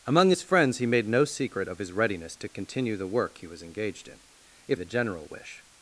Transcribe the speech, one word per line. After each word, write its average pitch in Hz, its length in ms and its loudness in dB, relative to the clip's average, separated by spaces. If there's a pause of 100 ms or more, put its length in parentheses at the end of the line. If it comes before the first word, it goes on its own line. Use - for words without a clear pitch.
Among 180 240 6
his 180 120 4
friends 147 360 4
he 123 80 0
made 117 220 2
no 123 180 4
secret 98 420 -4
of 90 100 -8
his 92 140 -6
readiness 92 460 -2
to 104 100 -10
continue 110 480 -4
the 95 120 -4
work 101 300 -2
he 87 100 -16
was 82 140 -14
engaged 92 460 -8
in, 64 120 -18 (460)
if 135 140 0
the 90 100 -4
general 90 440 -4
wish. - 360 -16 (180)